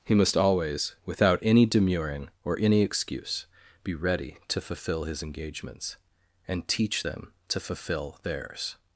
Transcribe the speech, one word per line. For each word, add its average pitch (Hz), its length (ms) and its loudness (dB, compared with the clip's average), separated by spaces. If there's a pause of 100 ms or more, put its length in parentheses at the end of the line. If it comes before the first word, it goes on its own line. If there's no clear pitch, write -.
He 117 120 2
must 101 220 4
always, 87 580 0 (100)
without 92 360 4
any 117 240 8
demurring 85 640 0 (140)
or 85 160 -2
any 107 220 4
excuse, - 640 -4 (380)
be 92 100 -4
ready 78 440 -2 (100)
to - 140 -2
fulfill 82 420 -4
his 78 180 -6
engagements, - 760 -10 (500)
and 90 200 -6
teach - 360 -2
them - 300 -8 (180)
to - 100 -2
fulfill 76 640 -6
theirs. - 540 -8 (180)